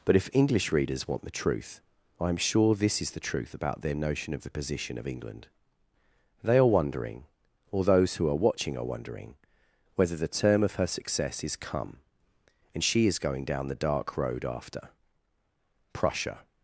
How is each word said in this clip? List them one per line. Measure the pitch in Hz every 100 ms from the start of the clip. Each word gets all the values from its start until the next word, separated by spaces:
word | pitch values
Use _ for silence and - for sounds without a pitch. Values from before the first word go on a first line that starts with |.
But | -
if | 95 -
English | 135 139 113 -
readers | 78 65 65 -
want | 64
the | - -
truth, | - 57 - - _ _ _ _
I | 87
am | 87
sure | - 110 110
this | 104 104 -
is | 80
the | -
truth | - 69 57
about | - 76 -
their | 76
notion | 73 76 73 -
of | 71
the | 65
position | 76 71 71 - 58
of | 67
England. | 62 57 53 - _ _ _ _ _ _ _ _ _
They | 107 127
are | 127
wondering, | 98 73 64 57 57 71 _ _ _ _
or | 98
those | 92 92 92 -
who | 80
are | 73
watching | 110 - 78 64
are | 62
wondering, | 60 58 52 53 - _ _ _ _ _
whether | - 90 82
the | 80
term | - 104 104
of | 104
her | - 90
success | - - - 71 -
is | 76
come | - - 71 50 62 _ _ _ _ _ _ _
and | 82
she | - 117 110
is | 82
going | 76 67
down | 69 69 67
the |
dark | 65 78 71 - -
road | 65 62
after | 64 60 - - - _ _ _ _ _ _ _ _ _ _
Prussia. | - 78 - - 52 _ _